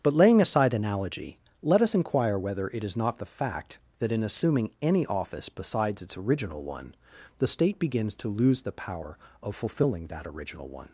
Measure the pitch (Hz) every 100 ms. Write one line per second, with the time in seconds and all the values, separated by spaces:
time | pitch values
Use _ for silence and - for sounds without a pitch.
0 | 147 151 202 226 180 147 131 113 104 101
1 | 95 - 73 - _ _ 151 196 226 196
2 | 160 139 113 101 95 98 95 117 101 113
3 | 113 - - - 131 90 - - _ _
4 | 113 113 107 - 165 139 110 _ 151 185
5 | - 98 - - - - - 113 107 101
6 | 90 - 101 147 101 76 71 67 64 _
7 | _ - - _ 127 - 175 202 160 120
8 | 107 - 110 104 127 131 - - - 87
9 | 76 - - _ 104 98 110 - 147 90
10 | 82 80 78 76 73 71 69 67 67